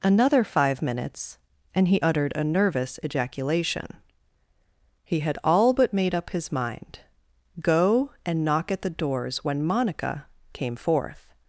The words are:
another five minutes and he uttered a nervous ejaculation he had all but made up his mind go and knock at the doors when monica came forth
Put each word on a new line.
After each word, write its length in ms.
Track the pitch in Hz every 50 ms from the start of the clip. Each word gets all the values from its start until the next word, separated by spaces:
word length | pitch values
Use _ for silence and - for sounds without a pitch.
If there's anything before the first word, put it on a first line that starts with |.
| -
another 400 | 196 196 208 240 277 302 254 214
five 380 | - - 160 143 139 135 131
minutes 560 | 165 131 123 123 127 143 - - - - - _ _ _ _ _ _ _ -
and 120 | 185 190
he 140 | 175 196 185
uttered 320 | - 165 160 156 147 143 -
a 80 | 151 151
nervous 560 | 151 160 185 208 196 151 131 127 127 - - -
ejaculation 840 | 151 - 143 123 123 - - 131 139 160 170 165 - - - - - - - _ _ _ _ _ _ _ _ _ _ _ _ _ _ _ _ _ _ _ _ _
he 160 | _ 170 156
had 180 | 147 160 143 - -
all 300 | 160 165 190 226 254 254
but 180 | - 262 -
made 240 | - 196 190 185 180
up 140 | 175 - -
his 220 | - 175 - -
mind 480 | 156 131 123 117 110 - - - - - - _ _ _ _ _ _ _ _ _ _ 170
go 520 | - 175 160 165 175 196 220 247 285 269 - _ _
and 200 | 175 165 160 156
knock 260 | 156 151 156 170 -
at 100 | 196 -
the 80 | - 185
doors 540 | 160 - 170 143 135 127 120 127 - - -
when 180 | 147 143 143
monica 640 | 151 160 196 233 254 208 156 - - 131 - 143 - - - _ - - -
came 240 | - 139 123 120
forth 560 | - - 170 165 143 - - 143 - _ _ _ _ _